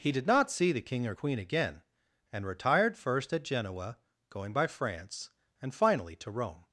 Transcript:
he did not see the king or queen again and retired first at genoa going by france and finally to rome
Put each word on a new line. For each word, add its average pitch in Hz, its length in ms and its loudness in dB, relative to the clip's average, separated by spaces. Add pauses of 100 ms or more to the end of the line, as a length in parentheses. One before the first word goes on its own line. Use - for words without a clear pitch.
he 147 100 2
did 131 140 0
not 247 240 6
see 180 220 2
the 123 100 0
king 123 240 -2
or 107 80 -2
queen 135 280 -2
again 95 440 -2 (480)
and 101 160 -4
retired 151 500 2
first 131 360 -2
at 156 100 -2
genoa 104 560 -4 (300)
going 101 240 -6
by 147 160 2
france 95 640 -8 (300)
and 131 140 -6
finally 123 400 2
to - 160 -12
rome 101 420 -6